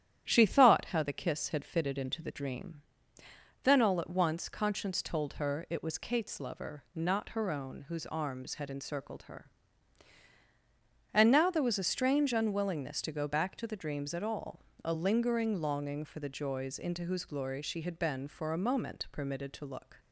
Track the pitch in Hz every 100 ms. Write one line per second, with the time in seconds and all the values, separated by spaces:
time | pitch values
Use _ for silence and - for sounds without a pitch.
0 | _ _ - - 220 - 254 165 - 170
1 | 147 - 180 147 - 147 - 170 143 139
2 | 135 - 160 - 139 127 - 147 _ _
3 | _ - - - - _ 262 277 220 180
4 | - 175 165 165 - - 208 202 196 180
5 | - 160 147 - 143 143 - 165 160 -
6 | - 240 - - 127 - 131 147 _ 160
7 | 170 196 - 220 208 147 135 135 135 165
8 | - 160 147 127 127 - 143 139 - 143
9 | - 147 - 139 - _ _ _ _ _
10 | - - - - _ _ _ _ _ _
11 | _ 202 220 277 359 330 254 208 180 -
12 | 254 294 285 233 220 202 202 160 123 -
13 | - 147 147 147 185 - 226 202 156 147
14 | 143 170 208 208 - - - - - 165
15 | 180 226 240 240 226 196 151 143 143 147
16 | 151 151 143 135 143 131 135 - 175 175
17 | 175 185 - 143 135 135 151 170 160 170
18 | 160 131 139 - 156 160 208 269 139 -
19 | - - 139 135 139 - 135 135 - -
20 | _